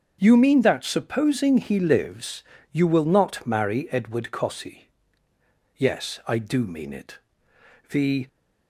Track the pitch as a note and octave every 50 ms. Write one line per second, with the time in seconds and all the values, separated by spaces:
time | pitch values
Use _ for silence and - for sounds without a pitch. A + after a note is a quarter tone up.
0 | _ _ _ _ F#3+ G#3+ A#3+ A#3+ B3+ C#4 C#4+ C#4 G3+ G#3+ D#3 B2+ - - - E3
1 | - _ - C4 D4+ D4+ C#4 - C#4+ C#4 C4+ A3 - - G#3 G3 F3+ D#3+ C3+ G2
2 | D2 E2+ F#2+ A2+ - - - - _ _ - - _ _ - D3+ F3 E3+ D#3+ E3
3 | D3+ D#3 F3+ G#3 F#3+ - - - - A#2+ A2+ G#2+ G#2+ G2+ G#2+ B2+ D#3 - - B2+
4 | G#2+ A2 A2 A#2+ A#2 - - - - G#2+ - - - - - - _ _ _ _
5 | _ _ _ _ _ _ _ _ _ _ _ _ _ _ _ _ C3 A#2+ - -
6 | - - - - _ - A#2+ A2+ G#2+ F#2+ C3+ B2+ A#2 F#2+ E2 D#2 D2+ C#2+ C#2 C2
7 | - - - - _ _ _ _ _ _ _ _ _ - _ _ _ _ - D3
8 | C#3 C#3 C#3 C3+ B2+ _ _ _ _ _ _ _ _